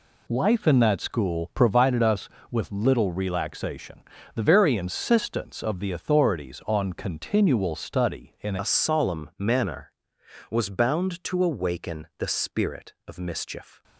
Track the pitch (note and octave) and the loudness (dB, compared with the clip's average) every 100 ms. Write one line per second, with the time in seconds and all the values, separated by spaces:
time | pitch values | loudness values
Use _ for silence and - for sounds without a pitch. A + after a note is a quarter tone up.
0 | _ _ _ A#2 E3+ A#3 D#3+ C3 A2+ F#2+ | _ _ _ -2 2 2 4 6 4 2
1 | - A#2 G2 E2+ E2 - A#2+ A#2+ C3 B2 | -2 -2 0 -2 -4 2 4 6 4 4
2 | A2+ G#2 - - - A#2+ F#2 G2+ A#2 B2 | 2 2 -4 -20 -6 -4 -4 0 2 2
3 | G2+ F2 F#2+ F2 D2+ - F2+ D2+ - - | 2 0 -2 -2 -4 -4 -6 -6 -12 -20
4 | - - - - G#2+ G3 F3+ A2 F2+ - | -20 -20 -10 0 4 6 6 2 -2 -6
5 | - A#3 - G2+ C2 - A2 F#2+ G2 E2+ | 2 2 2 -6 -8 -6 -6 -4 -4 -4
6 | - D3+ B2+ E2+ C2+ - - G#2+ G2 - | 2 4 4 0 -6 -10 -2 0 0 -4
7 | F#2+ D#2+ - G#3+ G3 A#2+ F#2 D#2 - C3 | -6 -6 -2 2 4 4 0 -2 -4 0
8 | A#2 C#2 - _ G#2+ G2+ G2+ - - D#3 | 0 -2 -14 _ -6 -4 -2 -2 0 0
9 | A2+ D#2+ D2+ _ G2+ B2+ G2+ C#2 - _ | 0 -2 -6 _ 0 2 0 -4 -14 _
10 | _ _ _ - - A#2 G2+ F#2+ A#2+ D#3 | _ _ _ -20 -4 -2 -2 0 0 0
11 | F#3 F3 - F3+ F3+ A2+ F2 F2+ - D#2+ | -2 -6 -6 0 0 0 -2 -2 -6 -8
12 | D2+ _ F#2+ - - - F2+ C#2+ - _ | -10 _ -6 -4 -4 -2 -2 -4 -16 _
13 | - E2+ F2 E2 - - - - _ | -16 -8 -6 -6 -8 -12 -14 -20 _